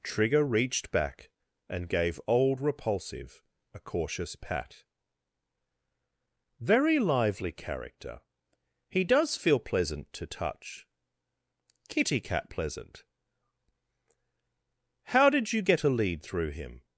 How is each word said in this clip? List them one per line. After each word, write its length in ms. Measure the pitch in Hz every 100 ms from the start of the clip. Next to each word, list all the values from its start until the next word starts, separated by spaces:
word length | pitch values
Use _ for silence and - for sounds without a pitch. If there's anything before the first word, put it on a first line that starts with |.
Trigger 400 | - - 110 147
reached 480 | 147 113 127 - -
back 400 | 87 71 - - _ _ _ _
and 180 | 92 87
gave 320 | 90 85 85 -
old 320 | 120 135 131
Repulsive 840 | 143 - 113 98 - 64 65 - _ _ _
a 60 | -
cautious 560 | - 90 78 - 85
pat. 480 | - - 78 - - _ _ _ _ _ _ _ _ _ _ _ _ _ _ _ _ _ _
"Very 400 | 123 233 302 311
lively 520 | 202 131 110 95 90
character! 720 | - - 67 60 _ 64 58 _ _ _ _ _ _ _
He 140 | 185
does 340 | 180 262 320 -
feel 220 | 165 135
pleasant 520 | - 98 82 73 71
to 140 | - 80
touch. 600 | - 82 - - - _ _ _ _ _ _ _ _ _ _ -
Kitty 320 | - 285 117
cat 320 | - 85 -
pleasant! 560 | - 80 - - - _ _ _ _ _ _ _ _ _ _ _ _ _ _ _ _ _ _ _ _
How 260 | - 254 277
did 240 | 277 220
you 100 | 220
get 220 | 190 175
a 40 | 147
lead 340 | 123 101 80
through 280 | - 90 78
him?" 320 | 73 67 58 _